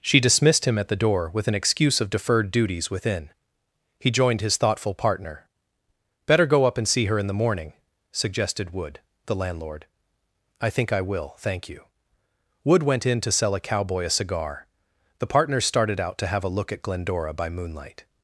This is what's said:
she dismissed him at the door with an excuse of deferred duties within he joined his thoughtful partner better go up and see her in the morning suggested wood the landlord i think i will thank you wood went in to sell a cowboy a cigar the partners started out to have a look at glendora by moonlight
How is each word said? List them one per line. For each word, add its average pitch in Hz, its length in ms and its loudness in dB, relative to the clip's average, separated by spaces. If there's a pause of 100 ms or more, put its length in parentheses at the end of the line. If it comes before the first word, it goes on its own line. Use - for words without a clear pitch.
she 139 160 6
dismissed 135 460 4
him 113 140 2
at 101 80 -2
the 107 80 -2
door 95 400 0
with 107 120 -2
an 107 80 0
excuse 139 460 0
of 104 80 -2
deferred 110 420 0
duties 92 400 0
within 92 400 -4 (680)
he 131 120 0
joined 120 300 2
his 104 160 -2
thoughtful 107 380 0
partner 95 520 -4 (800)
better 160 220 6
go 139 180 6
up 123 140 2
and 110 100 -2
see 123 160 0
her 104 140 0
in 101 80 -2
the 98 80 -4
morning 101 400 -2 (360)
suggested 98 640 -4
wood 85 280 -8 (260)
the 107 100 -2
landlord 82 480 -6 (760)
i 113 120 0
think 120 200 -2
i 98 120 0
will 92 360 -6
thank 92 300 -6
you - 160 -16 (800)
wood 165 180 6
went 135 220 2
in 123 160 2
to 110 120 -2
sell 104 220 2
a 95 60 -4
cowboy 92 460 -2
a 82 40 -4
cigar 80 560 -4 (520)
the - 80 -4
partners 143 400 2
started 107 340 0
out 87 180 -4
to 101 80 -2
have 95 180 -2
a 92 100 -2
look 101 180 -4
at 98 100 -10
glendora 90 520 -4
by 82 160 -4
moonlight 82 540 -10 (200)